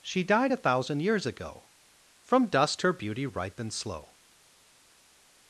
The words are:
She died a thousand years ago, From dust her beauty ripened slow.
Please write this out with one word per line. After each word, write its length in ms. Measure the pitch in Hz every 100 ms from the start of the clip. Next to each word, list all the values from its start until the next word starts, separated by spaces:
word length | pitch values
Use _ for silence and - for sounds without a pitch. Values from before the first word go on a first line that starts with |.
She 200 | - 190
died 280 | 180 214 262
a 60 | 254
thousand 460 | 135 127 127 147
years 240 | 180 220 127
ago, 460 | - 82 - - _ _ _ _ _
From 260 | - 262 226
dust 360 | 139 147 -
her 100 | 185
beauty 320 | 175 104 110 135
ripened 480 | 98 90 - 113
slow. 400 | - 110 82 - _ _ _ _ _ _ _ _ _ _ _ _ _